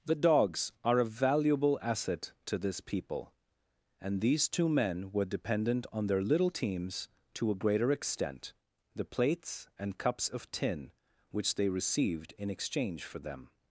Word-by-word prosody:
The 160 0 +2
dogs 150 - +4
are 120 +1 +5
a 125 - +5
valuable 140 +4 +3
asset 115 -1 -2
to - - 0
this 95 -3 -3
people - - -6 0.7
and 100 0 -2
these 140 +8 +4
two 170 -1 +2
men 95 - +1
were 100 0 +1
dependent 115 +5 -1
on 105 -1 -1
their 95 -1 +2
little 165 - +4
teams 95 - -3 0.3
to 115 -2 +1
a - - -1
greater 105 +6 +3
extent 70 - -3 0.4
the - - -3
plates 155 +8 -1
and 100 -1 -6
cups - - +1
of - - -8
tin 70 -3 -3 0.4
which 105 -1 +1
they 100 -1 +1
received 90 -3 0
in 100 0 -4
exchange 100 - -3
for - - -9
them. 70 -3 -10
110 Hz, 160 wpm, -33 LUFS, 95-140 Hz, 0.7 s, are